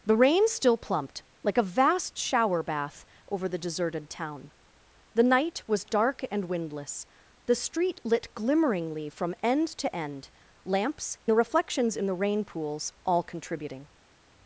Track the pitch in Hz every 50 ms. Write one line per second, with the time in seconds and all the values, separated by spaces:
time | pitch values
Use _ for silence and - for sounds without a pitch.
0 | - 202 220 220 254 277 320 370 427 453 - - - 254 233 226 - - 196 156
1 | 135 - _ - - _ _ _ - 208 190 247 214 185 175 240 262 294 349 370
2 | - - - - - - - 240 226 208 180 165 156 - 156 147 143 147 - -
3 | - _ - - _ - 202 185 185 185 175 175 165 175 156 180 175 165 151 156
4 | 151 - - - 170 151 147 135 139 147 _ _ _ _ _ _ _ _ _ -
5 | _ _ _ 226 240 247 254 254 302 339 - - - - 214 196 - - - 208
6 | 220 262 269 - - - 202 208 185 165 180 170 165 156 147 147 147 - - -
7 | - _ _ - _ _ _ _ _ - 240 - - - - 320 359 370 359 -
8 | _ 226 226 - - - - 220 214 240 294 320 320 277 208 175 165 160 156 156
9 | 151 147 - - 185 170 185 - - 226 254 294 320 311 - - - - - 175
10 | 156 147 143 139 - - _ - - - _ _ _ 175 190 190 208 269 311 -
11 | - - - _ _ - 220 220 233 - - 320 349 - - 285 240 226 190 -
12 | 196 196 185 170 196 202 208 214 208 - - 170 156 147 147 151 - - - _
13 | - 185 180 175 170 - - 165 - - 170 147 151 139 135 131 143 - _ _
14 | _ _ _ _ _ _ _ _ -